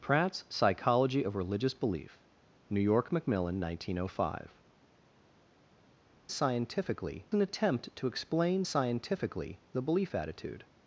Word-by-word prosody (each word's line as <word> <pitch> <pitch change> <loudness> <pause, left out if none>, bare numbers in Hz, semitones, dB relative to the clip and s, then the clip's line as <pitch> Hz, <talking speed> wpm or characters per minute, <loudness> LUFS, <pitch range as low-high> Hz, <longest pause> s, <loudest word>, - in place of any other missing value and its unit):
Pratt's 170 +7 +2
Psychology 130 +2 +4
of 100 - -3
Religious 100 +8 0
Belief 90 - -4 0.5
(New 100 -1 +2
York: 105 +4 +4
Macmillan, 95 - 0
nineteen 85 +1 -4
oh 90 - -2
five) 90 - -4 1.7
scientifically 135 +8 -2
an 210 - +4
attempt 200 - +1
to - - -4
explain 170 - +1
scientifically 140 +2 -2
the 130 - -1
belief 175 +6 +1
attitude. 75 +1 -6
125 Hz, 110 wpm, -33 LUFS, 100-170 Hz, 1.7 s, Psychology